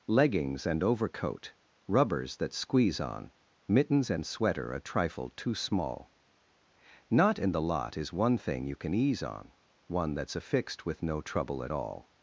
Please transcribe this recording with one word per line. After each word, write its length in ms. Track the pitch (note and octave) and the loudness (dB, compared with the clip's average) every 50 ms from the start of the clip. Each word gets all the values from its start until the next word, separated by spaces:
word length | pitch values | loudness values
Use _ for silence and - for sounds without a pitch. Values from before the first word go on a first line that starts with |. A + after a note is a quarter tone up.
| _ | _
Leggings 580 | - G#2+ B2 D3 D3 G#2 E2+ C#2+ C2+ C#2 C#2 - | 4 4 4 4 4 2 0 0 -2 -4 -2 -2
and 180 | F2+ D#2+ D#2+ F2 | 0 0 2 2
overcoat, 680 | G#2+ B2 G#2+ A2+ F#2+ - - - D2 G1+ - - - - _ _ _ _ _ _ | 2 2 2 0 -4 -2 -4 -4 -4 -4 -6 -12 -18 -20 _ _ _ _ _ _
rubbers 500 | - F#2+ B2 C#3+ A2 E2 C2 B1+ C2 - | 2 4 4 4 4 0 -2 -4 -6 -4
that 160 | - - C#2 - | -4 -4 -4 -4
squeeze 460 | - - - - C3 A#2+ F#2+ D#2 - | -8 -4 2 4 4 4 4 2 -2
on, 320 | D2 B1 G#1+ G#1+ G#1 - _ _ _ _ _ _ _ | -4 -4 -6 -8 -10 -14 _ _ _ _ _ _ _
Mittens 420 | - G2 B2 D3 - C#3+ C#3+ B2+ - | 4 4 4 6 6 2 2 2 2
and 160 | F#2+ E2+ - | -2 -2 -2
sweater 460 | - - - A2+ G#2 - D2 B1 A#1+ | -6 -2 0 2 2 2 0 -4 -4
a 80 | B1+ C#2+ | -6 -6
trifle 520 | - - - G#2 F2 D#2+ - - B1+ B1+ _ | -6 -2 0 0 0 0 -2 -6 -8 -8 _
too 200 | - - B2 A2 | -6 -4 -4 -2
small; 560 | - - - G#2+ F#2 D#2+ C2 A#1+ - - _ _ _ _ _ _ _ _ _ _ _ _ _ _ _ _ - - - _ _ | -2 -2 -2 -2 -2 0 -2 -6 -8 -12 _ _ _ _ _ _ _ _ _ _ _ _ _ _ _ _ -20 -20 -20 _ _
Not 300 | A2+ C3+ F#3 G#3 A3 - | 4 4 4 4 2 2
in 120 | - G2 | 0 0
the 100 | E2 D#2+ | 2 2
lot 360 | D#2 E2 E2+ C#2+ A#1 A1+ - | 0 2 0 0 -2 -2 -4
is 140 | D#2+ D#2 - | -6 -6 -4
one 260 | E2+ E2+ G#2+ B2 B2 | 0 2 4 4 2
thing 300 | G#2+ - - D2 B1+ C2 | 2 0 -2 -2 -2 -2
you 80 | C#2 C#2 | -6 -6
can 180 | - - D#2 F2 | -4 -2 0 0
ease 300 | A2 C3+ C#3+ B2 - - | 2 2 2 0 -2 -4
on, 280 | A#1 G#1 G#1 G1+ - _ _ _ _ _ _ _ | -6 -6 -10 -14 -16 _ _ _ _ _ _ _
One 260 | - E2+ F2+ E2+ D#2 D2 | -4 -2 -2 0 0 -2
that's 220 | D2 C#2+ - - | -4 -4 -4 -6
affixed 500 | - - - - C3 - - - - - | -8 -2 0 0 0 0 -2 -12 -6 -4
with 180 | E2+ D#2 - - | -6 -4 -2 -2
no 180 | E2 D#2 D#2 | -2 -2 -2
trouble 420 | - - - E2+ C#2 - C#2+ C2 B1 | -4 -2 -2 -2 -2 -2 -4 -4 -4
at 100 | B1+ | -4
all. 380 | D2+ C#2+ A1+ G#1 G1+ G1+ - _ _ _ | -4 -4 -4 -6 -8 -10 -14 _ _ _